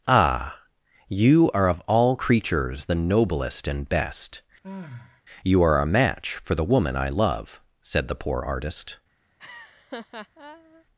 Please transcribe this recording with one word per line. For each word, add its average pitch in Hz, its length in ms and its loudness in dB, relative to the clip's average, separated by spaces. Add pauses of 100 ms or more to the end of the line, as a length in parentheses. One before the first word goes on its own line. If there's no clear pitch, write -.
"Ah! 71 500 2 (520)
you 131 440 4
are 98 160 2
of 87 120 -2
all 120 340 2
creatures 76 720 0
the 87 100 -2
noblest 85 720 0
and 71 220 -6
best! - 540 -4 (1000)
You 92 180 4
are 78 200 4
a 73 60 0
match 101 500 -2
for - 180 -4
the 78 80 -2
woman 87 320 0
I 67 140 -4
love," 69 520 -2 (220)
said 71 240 -2
the 65 80 -6
poor 64 300 -6
artist. - 540 -6 (2000)